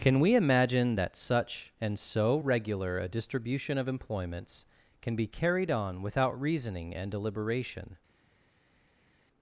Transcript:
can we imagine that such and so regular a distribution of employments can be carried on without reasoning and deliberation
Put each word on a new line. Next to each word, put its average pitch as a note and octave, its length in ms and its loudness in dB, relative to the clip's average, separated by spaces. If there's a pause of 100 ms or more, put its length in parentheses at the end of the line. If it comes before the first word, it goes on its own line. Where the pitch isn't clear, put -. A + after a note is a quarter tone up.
can C3+ 180 6
we F3+ 140 6
imagine B2+ 600 4
that F#2 200 0
such - 640 -2
and G#2 200 -2
so A2+ 400 2
regular G#2+ 640 0
a F2+ 80 -4
distribution B2 680 -4
of C3 120 -2
employments G2 760 -6 (380)
can A#2 140 -2
be A2 100 0
carried F3 460 0
on F#2+ 300 -2
without B2 360 0
reasoning A#2 560 -4
and G2 160 -4
deliberation G#2+ 840 -4 (1500)